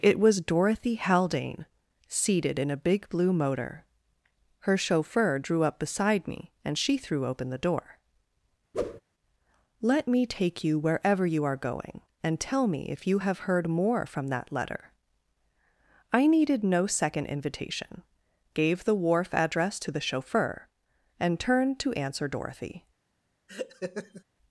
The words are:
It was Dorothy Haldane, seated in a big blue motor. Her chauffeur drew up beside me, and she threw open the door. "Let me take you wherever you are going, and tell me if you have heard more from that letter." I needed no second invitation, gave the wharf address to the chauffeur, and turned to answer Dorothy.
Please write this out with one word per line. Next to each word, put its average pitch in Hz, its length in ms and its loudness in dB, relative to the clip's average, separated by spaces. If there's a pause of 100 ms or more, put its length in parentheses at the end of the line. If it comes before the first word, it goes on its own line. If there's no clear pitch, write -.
It - 180 4
was 202 220 6
Dorothy 208 540 2
Haldane, 165 720 0 (400)
seated 151 500 0
in 139 140 0
a 143 140 -6
big 196 240 2
blue 180 220 2
motor. 139 540 -2 (760)
Her 190 140 4
chauffeur 180 640 2
drew 160 240 0
up 151 160 2
beside 202 500 0
me, - 240 -10 (140)
and 147 140 -2
she 277 180 2
threw 139 300 -2
open 127 220 -4
the 131 180 -4
door. - 320 -2 (1800)
"Let 220 240 2
me 247 180 4
take - 400 -2
you 156 140 2
wherever 180 480 2
you 156 180 0
are 139 120 -2
going, - 440 -8 (220)
and 160 180 0
tell 269 260 0
me 143 220 -2
if - 180 -6
you 190 120 2
have 196 220 -2
heard 180 300 0
more 185 360 0
from 139 240 -6
that 131 240 -4
letter." - 400 -6 (1200)
I 262 140 4
needed 302 360 4
no 185 220 2
second 156 400 -2
invitation, - 800 -8 (500)
gave 160 300 0
the 214 120 2
wharf 170 380 2
address 165 460 0
to - 120 -8
the - 100 -4
chauffeur, - 680 -4 (500)
and 170 200 0
turned 262 400 2
to 262 140 -2
answer 139 340 -4
Dorothy. - 580 -10 (1700)